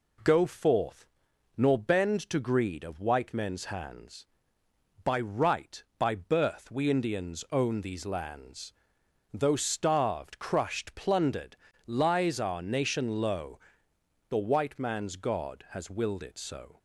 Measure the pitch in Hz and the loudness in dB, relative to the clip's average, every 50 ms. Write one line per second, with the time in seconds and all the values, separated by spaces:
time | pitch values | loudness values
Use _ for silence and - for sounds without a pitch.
0 | _ _ _ _ - 151 156 165 180 - - - - 160 127 104 82 67 - - | _ _ _ _ 4 6 6 6 4 2 -2 0 4 4 4 4 2 -2 -8 -20
1 | - _ _ _ _ _ _ _ _ _ _ - 117 139 135 120 107 - 170 185 | -20 _ _ _ _ _ _ _ _ _ _ 2 4 4 4 4 4 2 4 4
2 | 196 208 208 202 - _ - 151 120 123 127 127 120 101 82 73 73 82 80 82 | 4 2 0 -2 -2 _ -2 -2 0 2 2 2 2 2 -4 -6 -10 -12 -12 -4
3 | 98 113 123 127 120 - - 113 107 98 92 87 - - 107 92 80 67 62 60 | 0 2 2 2 0 -2 -4 -4 -2 -2 -4 -6 -6 -6 -6 -6 -8 -10 -12 -16
4 | 57 57 - - - _ _ _ _ _ _ _ _ _ _ _ _ _ _ - | -18 -18 -20 -20 -20 _ _ _ _ _ _ _ _ _ _ _ _ _ _ -4
5 | - 143 127 127 120 104 101 113 151 170 143 85 - _ - - - _ _ _ | -2 0 0 0 -2 -2 0 2 2 2 2 0 -4 _ -18 -20 -20 _ _ _
6 | 117 117 113 95 87 _ 160 165 151 113 - - - - 117 131 143 143 139 135 | 0 0 0 -2 0 _ 2 4 4 2 0 -4 -16 -8 -4 0 2 2 2 2
7 | 120 117 104 98 90 87 82 82 - _ - 135 127 117 113 107 95 95 92 85 | 2 0 -2 -2 -4 -6 -8 -10 -8 _ 0 2 2 2 0 -2 -2 -4 -8 -6
8 | - 101 95 90 80 76 73 69 65 64 - - - - _ _ _ _ _ _ | -6 -4 -4 -4 -4 -6 -10 -14 -16 -18 -16 -16 -16 -16 _ _ _ _ _ _
9 | _ _ _ _ _ _ - 98 139 143 151 131 - - - - - 160 156 151 | _ _ _ _ _ _ -4 0 2 2 2 2 0 -2 -2 0 2 2 4 4
10 | 131 113 90 73 69 - - _ - - - 208 117 98 - - - - _ - | 4 2 0 -4 -8 -14 -16 _ -4 0 2 2 2 0 -4 -8 -8 -10 _ -6
11 | - - 196 185 165 139 107 98 71 65 - _ _ - _ _ _ - 117 123 | 0 2 2 4 4 2 0 -2 -8 -10 -18 _ _ -20 _ _ _ -4 0 2
12 | 151 165 175 180 180 175 147 120 113 95 90 87 87 95 117 135 143 - - 151 | 2 2 2 2 2 0 0 0 -2 -2 -2 -4 -4 -2 -2 0 0 0 -2 -2
13 | 131 117 107 107 110 110 101 87 76 69 65 _ - - _ _ _ _ _ _ | -2 -2 0 0 0 0 -2 -2 -6 -10 -14 _ -20 -20 _ _ _ _ _ _
14 | _ _ _ _ _ _ 127 110 101 107 139 151 151 143 - - 131 120 110 107 | _ _ _ _ _ _ -2 -2 2 2 2 2 2 -2 -6 -4 -4 -2 -2 -2
15 | 104 98 92 95 - 127 110 87 73 69 65 - - - - 95 85 - 95 104 | -4 -6 -8 -6 -4 -2 -2 -2 -4 -6 -10 -12 -18 -12 -12 -12 -10 -8 -4 -2
16 | 117 107 101 90 78 62 _ - - - 80 67 62 - - _ | -2 -2 -2 -4 -8 -12 _ -14 -12 -12 -12 -12 -14 -16 -20 _